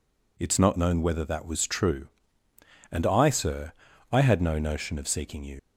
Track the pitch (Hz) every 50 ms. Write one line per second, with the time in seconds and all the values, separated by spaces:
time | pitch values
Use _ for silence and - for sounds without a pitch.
0 | _ _ _ _ _ _ _ _ 85 80 - - 95 98 - 87 87 87 87 85
1 | 80 85 78 82 78 - 80 76 - 82 80 - - - - - 107 90 73 67
2 | 69 - _ _ _ _ _ _ _ _ _ - _ _ - - - - - 85
3 | 85 101 92 113 143 156 127 - - 87 71 71 73 80 - _ - - - _
4 | _ _ - 127 139 131 104 85 87 82 78 76 76 78 76 73 - - 82 73
5 | 71 - - - 73 - - 78 69 69 69 69 _ _ _